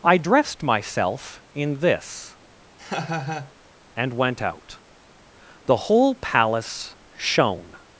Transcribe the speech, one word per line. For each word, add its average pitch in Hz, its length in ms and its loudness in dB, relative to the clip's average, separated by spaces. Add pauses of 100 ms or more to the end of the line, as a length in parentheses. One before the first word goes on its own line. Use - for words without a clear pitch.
I 175 140 6
dressed 190 460 0
myself 107 800 -2 (100)
in 147 240 -4
this, - 580 -2 (1600)
and 123 200 -4
went 127 260 -2
out. - 380 -8 (880)
The 123 260 2
whole 254 240 6
palace - 800 -2 (220)
shone 92 600 0 (240)